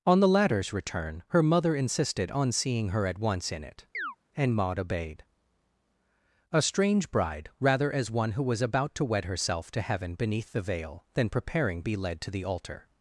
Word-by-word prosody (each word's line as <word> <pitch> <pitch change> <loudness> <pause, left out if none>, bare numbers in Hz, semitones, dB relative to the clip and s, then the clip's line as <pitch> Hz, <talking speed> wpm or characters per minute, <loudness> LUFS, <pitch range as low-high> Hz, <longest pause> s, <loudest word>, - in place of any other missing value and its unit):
On 180 +1 +7
the 195 - +8
latter's 190 - +4
return, 85 -4 -5
her 170 -2 +5
mother 165 +1 +4
insisted 135 +1 0
on 140 -2 +1
seeing 115 -4 +1
her 100 +2 0
at 95 +1 -3
once 105 -5 -1
in 80 -5 -7
it, - - -17 0.5
and 130 -5 +2
Maud 95 -1 0
obeyed. 85 -4 -5 1.3
A 155 - +4
strange 200 +3 +3
bride, 80 -3 -1
rather 135 +1 +4
as 130 -6 -1
one 110 -1 0
who 140 +6 -2
was 125 -1 0
about 130 +4 0
to 155 - 0
wed 105 -8 0
herself 90 -2 -2
to - - -2
Heaven 90 -1 -4
beneath 110 +2 -3
the 120 - -1
veil, 85 -3 -6
than - - +2
preparing 85 -1 -1
be 110 +5 -2
led 90 -5 -5
to - - -6
the 95 -1 -5
altar. 95 -2 -7
110 Hz, 190 wpm, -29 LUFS, 90-140 Hz, 1.3 s, the